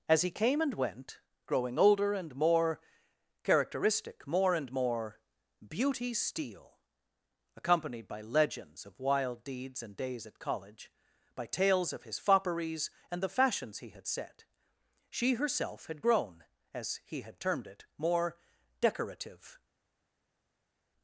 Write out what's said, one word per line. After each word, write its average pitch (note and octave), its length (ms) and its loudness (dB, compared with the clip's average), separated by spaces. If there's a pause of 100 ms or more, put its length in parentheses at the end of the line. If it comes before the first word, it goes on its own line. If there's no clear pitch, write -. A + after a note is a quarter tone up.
As D#3+ 140 6
he F3 100 0
came C4+ 300 2
and D4+ 120 -2
went, B2 480 -4 (240)
growing B2 340 0
older G3+ 340 6
and E3+ 220 -6
more E3 460 2 (640)
characteristic, D#3+ 840 0
more F3+ 280 4
and C#3 160 -4
more A#2+ 500 -2 (480)
"Beauty B3 440 -2
Steele," A#2 640 -6 (800)
accompanied D3 500 0
by G#2+ 140 -8
legends A2+ 640 0
of G2+ 140 -18
wild C3 440 0
deeds C3 400 -8
and G#2 140 -12
days B2+ 280 -6
at G#2+ 140 -16
college, G#2+ 520 -6 (440)
by A#2+ 120 -4
tales F#3 460 2
of B2+ 100 -8
his A2+ 160 -10
fopperies E3+ 720 2 (200)
and F3 100 -4
the F#3 80 0
fashions G#3+ 500 0
he A#2 120 -12
had F#2+ 160 -14
set, - 380 -8 (640)
she B3 260 0
herself C3 520 -4
had D#3 160 -8
grown, A#2 440 0 (280)
as - 320 -6
he D3 180 -6
had G#2 180 -14
termed D3+ 260 -2
it, G2 200 -18 (100)
more E3+ 400 0 (440)
"decorative." G#2+ 800 -4 (1400)